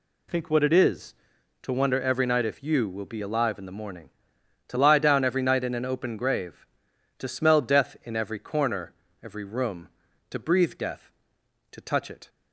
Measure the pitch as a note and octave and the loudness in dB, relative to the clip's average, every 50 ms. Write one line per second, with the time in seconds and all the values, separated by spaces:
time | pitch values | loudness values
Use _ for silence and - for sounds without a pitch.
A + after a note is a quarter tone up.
0 | _ _ _ _ _ _ - E3+ D#3+ - D3+ D3+ D3 C#3+ D3+ F3+ F#3 C3 F#2 - | _ _ _ _ _ _ -6 -6 -2 2 2 4 4 6 6 6 6 4 2 -2
1 | - - _ _ _ _ _ _ _ _ _ _ - - B2+ B2+ C3+ C3+ B2+ C3 | -12 -20 _ _ _ _ _ _ _ _ _ _ -6 -4 0 0 2 2 0 0
2 | - C3 B2+ B2 B2+ B2 B2 B2 A#2 A2 - - - D3+ D#3+ C3+ A2+ F#2+ F2+ G2 | 0 0 0 2 2 2 2 0 0 -2 -4 -6 -4 0 0 2 0 0 -4 -8
3 | G2+ E2+ A#2 G#2+ G#2 G2 A2 A#2 A#2 A2+ G2+ - G2 F#2+ F#2 G#2+ G#2+ G2+ F#2 F2 | -8 -6 -6 -6 -6 -2 0 0 0 0 -2 -4 -8 -10 -8 -8 -8 -8 -10 -12
4 | D#2 C2+ _ _ _ _ _ _ _ _ _ _ _ - - B2+ C#3 D3 D3+ C#3+ | -16 -20 _ _ _ _ _ _ _ _ _ _ _ -6 0 2 4 4 4 4
5 | C#3+ D3+ C#3+ C#3 C3 B2+ A2+ C3+ C3 C3 C3 C3 B2 B2 B2 A#2+ B2 C3 C3 B2+ | 4 2 2 4 2 0 -2 0 0 0 0 0 0 -2 -4 -4 -4 -4 -6 -6
6 | - A#2+ A2+ G#2 A#2+ C3 C3 G#2+ F#2 F2 - _ _ _ _ _ _ _ _ _ | -6 -8 -6 -4 -2 -2 -2 -2 -4 -8 -12 _ _ _ _ _ _ _ _ _
7 | _ _ _ _ - B2+ - - D#3+ D#3+ D#3+ D#3 B2+ G#2+ C#3 C#3+ C3 - - - | _ _ _ _ -10 -10 -6 0 4 4 4 4 4 4 2 2 2 0 -8 -16
8 | _ A#2+ A2+ A2+ A2 G2 A2 G2+ _ - - D3+ C#3+ B2+ G#2+ F#2 E2+ - _ _ | _ -6 -4 -4 -4 -4 -6 -10 _ -4 -2 -2 0 0 -2 -4 -6 -10 _ _
9 | _ _ _ _ - G#2+ F#2+ G#2+ G#2 G2 G#2+ B2 C3 A2 F#2+ F2 E2 - _ _ | _ _ _ _ -16 -12 -10 -10 -10 -6 -4 -2 -2 -2 -4 -8 -14 -18 _ _
10 | _ _ _ _ _ _ - A#2+ G2+ - F3 F#3 F3 - - - A2 F2+ D#2 - | _ _ _ _ _ _ -10 -8 0 2 2 2 2 0 0 -6 -6 -6 -6 -8
11 | _ _ _ _ _ _ _ _ _ _ _ _ _ _ - - _ - D3 C#3 | _ _ _ _ _ _ _ _ _ _ _ _ _ _ -20 -20 _ -2 -2 -2
12 | - - G2 - - _ _ _ _ _ | -2 -4 -16 -16 -18 _ _ _ _ _